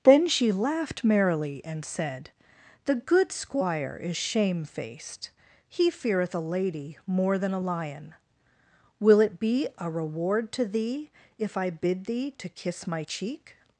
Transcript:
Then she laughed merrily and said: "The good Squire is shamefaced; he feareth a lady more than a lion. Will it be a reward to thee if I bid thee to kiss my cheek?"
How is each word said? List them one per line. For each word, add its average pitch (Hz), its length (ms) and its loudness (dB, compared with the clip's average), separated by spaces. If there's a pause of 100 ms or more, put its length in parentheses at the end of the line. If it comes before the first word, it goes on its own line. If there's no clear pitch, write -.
Then 285 240 10
she 240 240 2
laughed 277 520 -2
merrily 170 600 2
and 160 220 -8
said: 143 460 -8 (540)
"The 277 100 2
good 339 360 2
Squire 165 680 -4
is 170 200 -6
shamefaced; 165 1120 -4 (380)
he 349 220 0
feareth 190 440 -2
a 175 60 -2
lady 160 640 -4
more 190 320 0
than 190 140 -2
a 190 80 -4
lion. 156 560 -6 (880)
Will 208 200 8
it 208 200 2
be 247 260 0 (120)
a 170 120 -6
reward 165 600 -2
to 254 140 -2
thee 226 440 -4 (300)
if 208 180 -4
I 185 120 -2
bid 180 340 -2
thee 247 340 -4
to 180 100 -12
kiss - 380 -8
my 165 160 -4
cheek?" - 560 -8 (240)